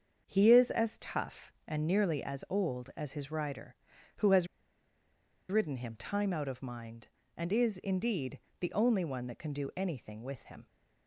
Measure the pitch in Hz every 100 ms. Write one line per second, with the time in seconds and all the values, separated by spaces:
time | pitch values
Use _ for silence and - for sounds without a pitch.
0 | _ _ _ 190 208 240 247 - 220 -
1 | - - - - - _ - 151 156 196
2 | 190 151 - 139 - 202 175 123 123 -
3 | 147 147 139 156 147 117 - - _ -
4 | - - 208 190 170 _ _ _ _ _
5 | _ _ _ _ - 208 170 127 120 113
6 | - 202 202 170 139 127 127 120 113 117
7 | - _ _ - 170 226 233 190 - 185
8 | 233 196 131 131 _ _ - - 240 208
9 | 165 127 123 - 156 143 139 - 190 131
10 | - 107 123 135 - - 123 _ _ _